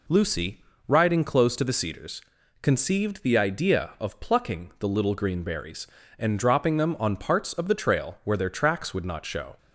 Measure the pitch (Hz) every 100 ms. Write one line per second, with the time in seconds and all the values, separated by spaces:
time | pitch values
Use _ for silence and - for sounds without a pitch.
0 | - 180 208 - 87 - _ _ - 143
1 | 175 170 156 131 120 - 127 123 85 -
2 | - - _ _ _ _ - 131 - 196
3 | 208 196 131 113 101 101 190 120 - -
4 | - - - 240 240 85 87 _ 101 98
5 | 101 101 98 90 87 80 78 - - -
6 | - - 113 104 120 135 160 156 156 165
7 | 107 98 - 180 - - 175 208 - 87
8 | 71 - - 104 92 - 151 170 - 95
9 | 87 78 - 80 65 60 _